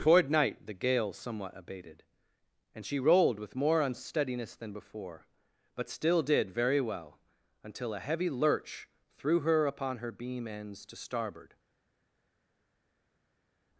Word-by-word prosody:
Toward 165 -2 +7
night 155 -2 +2
the 105 - -8
gale 115 0 +1
somewhat 105 -5 -7
abated, 90 -3 -13 0.7
and - - -11
she 145 - -2
rolled 155 - +6
with 105 +2 -10
more 155 +4 +3
unsteadiness 125 -2 -3
than 110 -3 -10
before, 100 -5 -11 0.5
but - - -5
still 165 +1 +2
did 150 -8 +3
very 125 +7 +2
well, 85 - -6 0.4
until 110 +2 -6
a 100 - -5
heavy 165 - -1
lurch 150 -1 0 0.2
threw 165 +5 +1
her 155 0 +4
upon 135 -3 -3
her 120 0 -6
beam 120 0 -7
ends 105 -2 -10
to - - -14
starboard. - - -6
125 Hz, 135 wpm, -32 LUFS, 105-150 Hz, 0.7 s, Toward